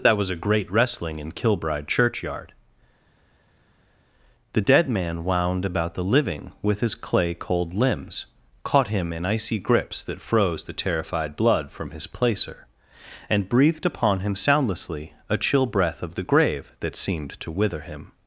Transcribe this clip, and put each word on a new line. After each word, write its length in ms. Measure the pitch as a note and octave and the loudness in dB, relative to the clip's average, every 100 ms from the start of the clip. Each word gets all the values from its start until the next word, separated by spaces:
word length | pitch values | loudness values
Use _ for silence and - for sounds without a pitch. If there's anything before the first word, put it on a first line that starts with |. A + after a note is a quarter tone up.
That 140 | A#2+ G#2+ | 6 4
was 140 | G2 | 0
a 160 | F2 G2+ | -2 2
great 240 | G#2+ F#2 | 0 2
wrestling 480 | G2+ B2 - E2 D#2 | 2 2 0 -4 -6
in 120 | D2+ | -8
Kilbride 560 | - A#2 F#2+ E2 D2 D2+ | -2 0 2 0 -4 -2
churchyard. 640 | - A#2+ - D#2 D2 - _ _ _ _ _ _ _ _ _ _ _ _ _ _ _ _ _ _ _ _ | 2 2 0 -8 -8 -12 _ _ _ _ _ _ _ _ _ _ _ _ _ _ _ _ _ _ _ _
The 80 | - | 0
dead 300 | G2+ C#3 D3+ | 4 4 4
man 360 | G#2 F2 E2+ | 0 0 -2
wound 400 | E2+ F2+ F2+ F#2 | 0 2 2 0
about 300 | F#2 F2 E2+ | 0 -2 -2
the 100 | - | -2
living 480 | F#2 C3 B2 D2+ D2+ - | 2 2 2 -6 -10 -4
with 180 | G#2 G2+ | -2 0
his 140 | A#2 | -2
clay 380 | - - A2 F2 | -4 0 0 2
cold 400 | E2 - F2+ E2+ | -2 -2 -2 0
limbs, 540 | F#2 B2+ D#2+ C2+ - - _ _ _ | 0 0 0 -4 -8 -8 _ _ _
caught 260 | - C#3+ A#2+ | 0 2 2
him 240 | G#2+ E2+ | -2 -2
in 120 | E2 | -2
icy 340 | F2+ A2 - A2 | -2 -2 -2 -2
grips 440 | - A#2 - - | 2 2 2 -10
that 180 | - D#2+ | -8 -8
froze 440 | - A2+ F#2+ E2 | 0 2 2 0
the 80 | - | -6
terrified 640 | - F#2+ E2 D#2 E2+ D#2 D2+ | -4 -2 -2 -2 -4 -4 0
blood 340 | A2+ F#2+ D2 | 2 2 -2
from 200 | - D#2 | -10 -8
his 180 | D#2 - | -8 -10
placer, 580 | - B2 G#2 - - - _ _ - - - - | -2 0 0 -4 -6 -20 _ _ -20 -20 -20 -2
and 200 | G#2 F#2 | 0 2
breathed 360 | A#2+ D3 D#3+ | 4 4 2
upon 360 | F3+ - A2+ F#2+ | -4 2 2 2
him 140 | G2+ | 0
soundlessly 760 | G2 - D3 B2 F2+ - D2+ D#2 - - | 0 2 2 2 -2 -6 -8 -8 -16 -4
a 80 | - | -2
chill 300 | - C#3 B2+ | 2 2 2
breath 340 | G#2 F2 - | 2 0 -2
of 140 | E2+ | -8
the 80 | F2 | -6
grave 500 | F#2 D3 C3+ D2 - _ | 0 2 2 -2 -8 _
that 160 | E2 | -6
seemed 440 | - - E2 C#2+ - | -2 -2 -2 -6 -8
to 100 | - | -6
wither 300 | E2 G#2 E2 | -2 -2 -2
him. 320 | E2 D2+ D2+ _ | -8 -12 -14 _